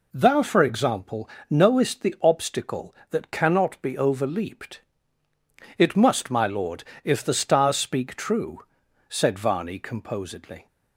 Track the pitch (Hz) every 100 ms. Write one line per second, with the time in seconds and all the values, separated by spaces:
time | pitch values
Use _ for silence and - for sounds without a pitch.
0 | _ 135 202 294 - 208 139 113 135 104
1 | - 110 - - - 147 202 254 233 -
2 | 196 - 160 165 - 131 - 90 - _
3 | - 160 - - 160 185 185 - 135 131
4 | 139 131 135 180 208 - - - _ _
5 | _ _ _ _ _ _ - - 170 190
6 | 233 - - 120 107 101 87 85 - -
7 | - 135 - 127 - 143 139 135 - 135
8 | 127 - - 220 80 - - _ _ _
9 | _ - 139 98 110 92 85 95 - 110
10 | - 104 90 85 - 85 _ _ _